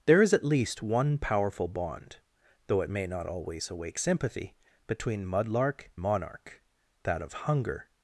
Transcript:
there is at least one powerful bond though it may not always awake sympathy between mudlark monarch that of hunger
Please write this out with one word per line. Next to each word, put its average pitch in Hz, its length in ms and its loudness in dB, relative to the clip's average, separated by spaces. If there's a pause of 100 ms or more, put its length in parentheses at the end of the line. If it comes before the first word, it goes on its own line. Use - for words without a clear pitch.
there 170 160 8
is 208 120 6
at 175 100 2
least 143 380 0
one 127 360 2
powerful 101 500 0
bond 87 500 -8 (500)
though 98 140 4
it 82 80 -4
may 98 180 -2
not 87 200 -4
always 82 420 -6
awake 85 300 -8
sympathy 113 580 -2 (320)
between 104 380 -4
mudlark 110 640 -2 (100)
monarch 95 640 -4 (420)
that 82 180 -2
of - 120 -10
hunger 127 560 -2 (140)